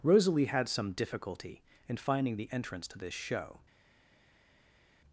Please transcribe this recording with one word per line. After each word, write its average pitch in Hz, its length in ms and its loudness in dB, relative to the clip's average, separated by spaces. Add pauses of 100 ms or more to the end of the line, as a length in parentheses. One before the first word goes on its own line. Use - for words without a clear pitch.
Rosalie 170 420 6
had 123 220 0
some 101 260 -2
difficulty 98 680 -6 (260)
in 123 100 -4
finding 135 420 0
the 107 140 -6
entrance 104 360 -6
to - 120 -14
this 90 160 -8
show. - 460 -6 (1500)